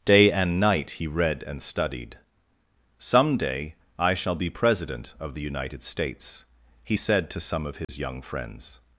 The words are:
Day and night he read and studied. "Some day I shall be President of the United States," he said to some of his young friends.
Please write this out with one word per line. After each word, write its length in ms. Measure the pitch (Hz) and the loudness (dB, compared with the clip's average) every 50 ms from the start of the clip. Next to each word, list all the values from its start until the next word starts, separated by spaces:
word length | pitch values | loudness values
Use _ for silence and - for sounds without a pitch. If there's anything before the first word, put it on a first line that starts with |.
| _ | _
Day 260 | - 101 101 104 101 | 8 8 10 10 8
and 280 | 82 95 92 87 87 92 | 6 4 2 2 2 2
night 320 | 101 107 98 78 71 - | 2 2 2 0 -2 -6
he 140 | - - 82 | -8 -6 -6
read 380 | 78 73 85 85 80 76 65 - | -4 0 0 0 0 0 -4 -8
and 180 | 73 73 69 | -10 -8 -6
studied. 560 | - - - 87 80 69 69 62 60 57 - - _ _ _ _ _ _ _ _ _ _ _ _ _ _ _ | -6 -4 -2 -2 -4 -4 -4 -8 -12 -12 -16 -20 _ _ _ _ _ _ _ _ _ _ _ _ _ _ _
"Some 400 | _ - - - 123 139 156 143 | _ -2 4 6 6 6 6 2
day 380 | 113 80 69 65 69 73 78 - _ _ _ _ - | 0 0 -2 -2 -4 -6 -8 -12 _ _ _ _ 0
I 160 | 85 90 92 | 0 0 0
shall 180 | - - 95 87 | 0 0 -2 -2
be 160 | 78 87 85 | 0 -2 -4
President 640 | - - - 117 110 - 85 73 62 58 58 - - - | -2 2 2 2 2 2 -2 -6 -8 -10 -10 -14 -12 -10
of 160 | 73 76 65 | -10 -10 -8
the 60 | 73 | -6
United 420 | 73 73 71 69 65 67 - 64 - | -6 -6 -6 -6 -6 -6 -8 -8 -6
States," 640 | - - - 80 67 - - - - - - - _ _ _ _ _ _ _ - | -6 -2 -2 -4 -4 -4 -6 -8 -8 -8 -10 -14 _ _ _ _ _ _ _ -4
he 140 | - 110 | -2 0
said 340 | 98 - - 107 95 82 - | 0 2 2 2 2 0 -2
to 100 | - 87 | -4 -4
some 240 | - - 87 80 76 | -2 -2 -2 -2 -4
of 120 | 73 71 | -4 -6
his 220 | - 82 73 65 69 | -8 -8 -8 -6 -6
young 220 | 69 65 65 65 | -6 -6 -6 -8
friends. 580 | - - - 67 60 55 52 52 - - - - _ _ _ | -10 -8 -8 -8 -8 -8 -12 -12 -12 -14 -14 -16 _ _ _